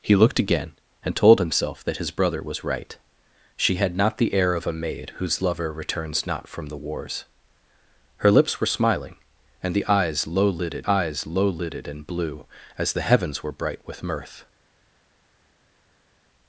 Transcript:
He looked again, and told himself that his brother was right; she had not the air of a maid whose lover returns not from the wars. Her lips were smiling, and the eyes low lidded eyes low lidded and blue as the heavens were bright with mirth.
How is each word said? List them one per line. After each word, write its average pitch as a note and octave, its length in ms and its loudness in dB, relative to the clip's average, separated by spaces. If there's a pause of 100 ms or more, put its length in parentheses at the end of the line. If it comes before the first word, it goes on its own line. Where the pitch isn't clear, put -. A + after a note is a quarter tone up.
He G#2 140 6
looked G2+ 240 6
again, F2 340 0 (320)
and F2 100 -2
told A2 240 8
himself D#2 440 -4
that E2 140 -4
his D#2+ 140 -6
brother E2 300 0
was D#2 220 -8
right; C#2 340 -6 (580)
she - 200 0
had F2+ 200 0
not G2+ 220 0
the A#2 160 2
air F2+ 220 2
of E2+ 100 -4
a E2+ 80 0
maid D#2+ 440 -6
whose F#2 240 -2
lover E2+ 300 0
returns D#2 540 -6
not D#2+ 220 -4
from D#2 200 -10
the D2 100 -8
wars. D2 480 -8 (920)
Her G#2 140 6
lips C#3 280 4
were G#2+ 80 0
smiling, F#2+ 500 0 (440)
and F#2 140 -2
the G2+ 100 2
eyes F2+ 400 0
low F#2+ 240 2
lidded E2 380 -4
eyes F2+ 400 0
low F#2+ 240 0
lidded D#2+ 380 -6
and D2+ 180 -10
blue E2 420 -4 (300)
as F2 160 -4
the E2+ 80 -2
heavens F#2 420 2
were D2+ 80 -6
bright D2+ 360 -6
with - 160 -12
mirth. D#2 420 -8 (2000)